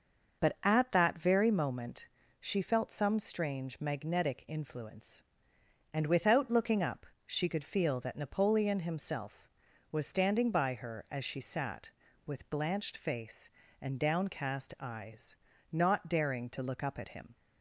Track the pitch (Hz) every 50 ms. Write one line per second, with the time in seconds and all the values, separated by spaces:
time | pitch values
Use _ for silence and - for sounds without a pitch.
0 | _ _ _ _ _ _ _ _ - 156 - _ - 202 214 240 254 - - 185
1 | 170 170 - 165 156 180 190 196 214 233 214 180 151 135 123 123 120 123 127 -
2 | - _ _ _ _ _ _ _ - - - 202 185 - 233 226 - - - -
3 | 208 202 220 214 - - - - 170 147 139 135 131 131 - - 151 147 143 143
4 | - 160 170 180 175 147 123 - - - 160 156 147 - - 127 113 107 98 107
5 | - - - - _ _ _ _ _ _ _ _ _ _ _ _ _ _ - 156
6 | 156 147 170 170 - 214 226 269 285 - 233 233 220 - 220 202 175 127 - -
7 | - - _ _ _ - - - 185 165 - 156 143 - - 202 175 156 135 123
8 | - 127 - - 147 - - - 196 208 220 220 214 202 202 196 160 170 165 151
9 | - - 156 120 98 - - - - _ _ _ _ _ _ _ _ _ - 156
10 | 143 - - 190 185 196 214 226 240 240 196 165 139 131 127 120 - 117 113 107
11 | - _ 139 139 - - - 139 - - - 165 139 117 76 57 - - _ _
12 | _ _ _ _ _ - 143 - - _ - 147 151 160 185 208 202 - - -
13 | - 165 131 117 113 - - - - - _ - - - _ _ 135 135 135 123
14 | 147 151 160 175 196 190 - - 147 135 135 139 - - - - 139 123 117 110
15 | 101 110 - - - - - _ _ _ _ _ _ _ 160 160 170 180 208 -
16 | - 160 170 160 151 143 131 120 120 123 - - 127 127 131 - 143 139 - -
17 | 104 - - 90 - - 117 _ _ _ _ _